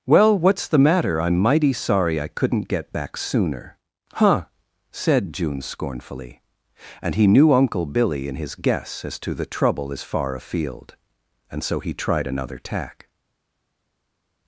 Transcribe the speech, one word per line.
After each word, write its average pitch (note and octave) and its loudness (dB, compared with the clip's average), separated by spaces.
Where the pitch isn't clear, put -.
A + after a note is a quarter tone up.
"Well, G3+ 6
what's F3+ 2
the D3+ 4
matter? C3+ 4
I'm F2 2
mighty C3+ 2
sorry F2+ 0
I D2+ -4
couldn't A2 -2
get E2+ -4
back D2 -8
sooner." D#2 -2
"Huh!" E3 2
said A2+ -2
June D2 -2
scornfully, C2 -10
and F2 -4
he G#2 6
knew C3+ 6
Uncle B2 2
Billy D2+ -2
in C#2 -6
his D2 -6
guess - -4
as C#2+ -8
to - -6
the D2+ -4
trouble D2 -2
is C#2+ -8
far C#2 -4
afield, C2 -6
and D2+ -6
so D#2 -4
he D#2+ -6
tried D#2 -2
another C2+ -6
tack. - -10